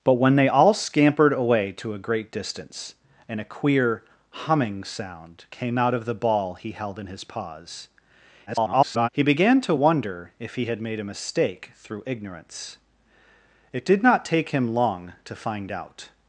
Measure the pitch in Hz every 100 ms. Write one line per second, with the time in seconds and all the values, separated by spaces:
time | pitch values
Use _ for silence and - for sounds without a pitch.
0 | - 127 131 139 135 131 175 220 - 147
1 | 147 147 147 127 120 113 98 92 113 104
2 | 98 113 110 107 95 - 76 - - _
3 | _ _ - 110 101 - 147 139 123 110
4 | _ _ _ - - 156 113 98 95 -
5 | 98 85 85 85 _ - 123 123 123 120
6 | 110 107 117 107 95 90 113 101 107 98
7 | 95 95 - 120 90 78 85 - - _
8 | _ _ _ _ - 113 110 123 135 117
9 | 117 - 143 143 202 262 247 151 147 160
10 | 107 87 90 _ 113 - 117 113 113 110
11 | 101 98 - - 131 90 - _ - 107
12 | 131 123 101 87 - - - - _ _
13 | _ _ _ _ _ _ _ 127 - 196
14 | 247 208 - 165 156 143 120 117 120 90
15 | 87 85 - 104 117 107 95 95 76 -
16 | - _